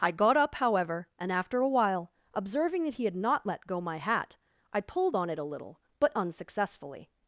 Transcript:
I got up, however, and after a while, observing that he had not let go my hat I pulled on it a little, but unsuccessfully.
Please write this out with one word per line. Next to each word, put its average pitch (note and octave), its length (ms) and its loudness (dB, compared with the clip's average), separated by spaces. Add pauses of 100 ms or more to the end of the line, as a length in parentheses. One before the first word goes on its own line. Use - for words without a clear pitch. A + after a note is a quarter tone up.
I F3 100 2
got G#3 240 4
up, D4 200 4
however, F3 520 2 (120)
and F#3 120 -2
after F#3 280 0
a C4 100 2
while, G3 420 2 (220)
observing D#4 520 0
that D4 100 -4
he A#3+ 100 -2
had F#3 100 0
not G#3 300 0
let F3+ 220 -4
go F3+ 120 -2
my E3+ 180 -4
hat G3 400 -4 (360)
I G#3 80 0
pulled F4+ 360 0
on F3 140 0
it D#3 100 -4
a D3+ 40 -4
little, D3 360 -10 (200)
but D4 160 4
unsuccessfully. F3 960 -6 (180)